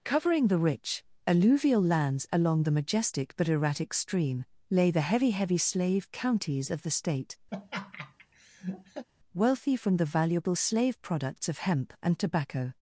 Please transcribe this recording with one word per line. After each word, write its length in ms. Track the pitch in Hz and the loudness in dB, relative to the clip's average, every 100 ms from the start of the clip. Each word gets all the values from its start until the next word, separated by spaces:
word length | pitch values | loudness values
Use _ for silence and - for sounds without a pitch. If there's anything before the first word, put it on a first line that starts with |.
Covering 440 | - 294 349 330 233 | 0 0 2 2 4
the 100 | 175 | 4
rich, 460 | 160 135 - - - - - | 2 0 -6 -10 -10 -6 2
alluvial 540 | 175 208 277 294 226 | 4 6 4 4 4
lands 460 | 175 165 143 135 - | 4 2 2 -2 -2
along 300 | 175 170 160 | 0 2 2
the 80 | 156 | 2
majestic 640 | 151 147 214 220 - 135 - | 0 0 -2 -2 -4 -6 -2
but 100 | 165 | 0
erratic 460 | 156 147 147 147 | 2 0 -2 -4
stream 520 | - - 185 147 127 - - _ | -6 -4 -2 -2 -4 -8 -16 _
lay 220 | 185 180 | 2 4
the 160 | 165 147 | 2 0
heavy 240 | 233 254 | 0 0
heavy 280 | 190 190 175 | 0 0 0
slave 520 | - 185 180 190 - | 0 -2 0 -2 -4
counties 600 | - 247 226 - 139 135 | -6 -2 -2 -2 -4 -2
of 100 | 165 | -4
the 100 | 165 | -4
State, 460 | - - 135 - - - 196 - - - - - _ - _ - - 185 - - - - _ _ | -4 -2 -4 -6 -14 -14 -14 -10 -10 -10 -16 -18 _ -20 _ -20 -12 -10 -10 -12 -14 -16 _ _
wealthy 420 | 175 233 262 - | 0 0 2 0
from 220 | 254 202 180 | 0 0 0
the 80 | |
valuable 500 | 156 160 165 170 180 | 2 0 0 0 0
slave 480 | 180 - 220 254 - | -2 0 0 0 -2
products 480 | - 160 135 - - | -6 -4 -4 -6 -6
of 100 | 151 | -4
hemp 340 | 185 151 - - | 0 0 -2 -4
and 160 | 175 170 | -2 0
tobacco. 540 | 180 165 139 135 127 - _ | 0 -2 -2 -4 -4 -8 _